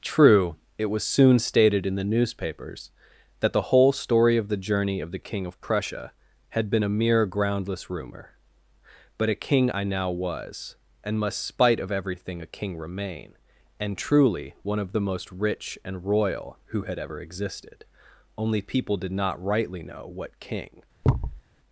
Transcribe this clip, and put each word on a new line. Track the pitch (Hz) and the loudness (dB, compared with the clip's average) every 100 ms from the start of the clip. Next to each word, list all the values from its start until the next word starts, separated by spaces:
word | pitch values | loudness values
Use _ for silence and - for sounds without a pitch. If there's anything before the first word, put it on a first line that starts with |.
True, | - - 143 104 90 80 _ - | -2 8 8 8 4 -6 _ -6
it | 107 | -4
was | 104 | -2
soon | - - 131 123 | -2 6 8 8
stated | - 117 107 101 | 4 4 6 4
in | 95 | 0
the | 95 | -2
newspapers | 98 113 120 - 85 73 69 - - _ _ _ _ _ | 0 0 0 -2 -8 -8 -12 -12 -18 _ _ _ _ _
that | 110 | 0
the | 110 - | 0 4
whole | 127 135 | 6 6
story | 135 - 117 117 117 | 2 0 4 4 2
of | 104 | 0
the | 101 | -4
journey | 95 101 101 95 | 0 0 0 -2
of | 87 | -6
the | 92 | -8
king | - 104 90 | -8 -6 -6
of | - | -10
Prussia | - 107 - - - _ _ _ _ | -4 -2 -2 -10 -12 _ _ _ _
had | 117 107 | -4 0
been | 110 | 0
a | 104 | 0
mere | 104 117 117 104 | 0 2 2 2
groundless | 101 101 101 95 92 - | 0 0 0 -4 -6 -6
rumor; | 90 64 - - _ _ _ _ _ _ - _ - | -8 -8 -14 -18 _ _ _ _ _ _ -20 _ -2
but | 110 | -2
a | - | -2
king | - 135 123 | 2 2 2
I | 101 | 0
now | 101 95 92 | -4 -2 -2
was, | 90 90 73 50 - - - _ _ | -2 -4 -6 -10 -14 -16 -18 _ _
and | 107 107 | -6 -2
must | 104 - | -2 -4
spite | - - 123 117 | -10 2 2 4
of | 92 | -2
everything | 98 95 90 - 87 | -4 -4 -8 -8 -10
a | 82 | -12
king | - 101 85 | -8 -8 -6
remain, | 80 92 101 80 50 _ _ _ _ _ | -8 -8 -8 -10 -16 _ _ _ _ _
and | 104 101 | -6 -6
truly | - 147 131 82 69 - | 2 4 6 2 -8 -10
one | 101 104 | -4 -4
of | 95 | -2
the | 104 | -2
most | 98 92 - | -2 -4 -8
rich | 92 104 - - - | -2 -2 -2 -8 -12
and | 92 95 | -10 -8
royal | 92 104 101 67 69 - _ | 0 2 2 -2 -8 -16 _
who | 110 | -6
had | 92 85 | -4 -6
ever | 76 76 | -8 -10
existed; | 80 90 101 - - - - _ - _ _ - | -12 -6 -6 -8 -18 -20 -20 _ -20 _ _ -6
only | 110 107 | -2 -2
people | - 131 - 98 | 0 -4 -2 -4
did | 92 | -2
not | 95 98 - | -2 -2 -4
rightly | 92 107 90 87 | -2 -2 -2 -6
know | 82 73 60 | -10 -14 -12
what | 90 82 _ | -10 -12 _
king. | - 107 - - _ _ - - - - _ _ _ | -10 -8 -8 -18 _ _ 2 2 -4 -10 _ _ _